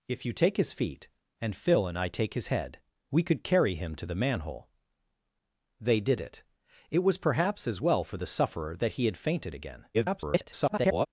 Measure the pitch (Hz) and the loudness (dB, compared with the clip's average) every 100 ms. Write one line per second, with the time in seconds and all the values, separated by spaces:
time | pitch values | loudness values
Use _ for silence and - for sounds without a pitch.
0 | - 123 123 117 180 196 175 - 98 67 | -6 -4 -4 2 2 4 0 0 -4 -4
1 | - _ _ _ 113 95 - 160 92 87 | -18 _ _ _ -6 -2 4 4 4 -2
2 | 90 - 107 127 - 113 67 - _ _ | -4 -2 -2 -4 -2 -4 -4 -12 _ _
3 | _ 147 175 143 - 180 120 82 85 78 | _ 0 2 -2 2 4 4 0 -4 -6
4 | 85 87 131 110 76 62 - _ _ _ | -4 -2 0 -2 -6 -10 -14 _ _ _
5 | _ _ _ _ _ _ _ _ 110 110 | _ _ _ _ _ _ _ _ 2 2
6 | 104 90 73 - _ _ _ _ _ 170 | 2 -2 -2 -14 _ _ _ _ _ 2
7 | 185 185 160 123 180 208 - 92 156 113 | 2 2 0 2 0 0 -4 0 2 2
8 | 82 90 90 - 139 87 78 85 113 - | 0 -4 -2 0 0 0 -8 -2 -2 0
9 | 117 87 147 170 90 71 71 60 - 110 | -2 0 -4 -4 -6 -8 -12 -14 -2 -2
10 | 110 196 76 73 - - 143 208 120 85 | 0 -4 0 0 0 -2 0 2 2 2
11 | 85 | 0